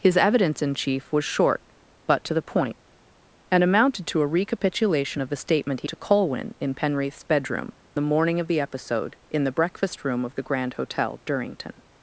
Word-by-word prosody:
His 185 -2 +5
evidence 195 -7 +4
in 140 -1 0
chief 135 +1 -3
was 150 0 +3
short, - - +2 0.5
but - - +4
to - - -2
the - - +1
point, - - -1 0.8
and 180 -1 +6
amounted 205 +1 +4
to 160 - +1
a - - +3
recapitulation 180 -3 +1
of 135 - -2
the 145 - -3
statement 140 -2 -1
he - - -5
to - - -6
Colwyn 200 -10 +1
in 135 -1 -2
Penreath's 140 -1 -2
bedroom 145 -4 -1 0.2
the 145 - 0
morning 160 +3 +2
of 165 - -5
the 165 -3 +2
episode 130 -5 -3 0.2
in 150 -2 +1
the 135 - 0
breakfast 175 +5 -1
room 125 -3 -1
of 125 +3 -9
the 135 - -4
Grand 130 -2 -2
Hotel, 65 -2 -3
Durrington. - - -5
150 Hz, 190 wpm, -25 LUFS, 135-180 Hz, 0.8 s, and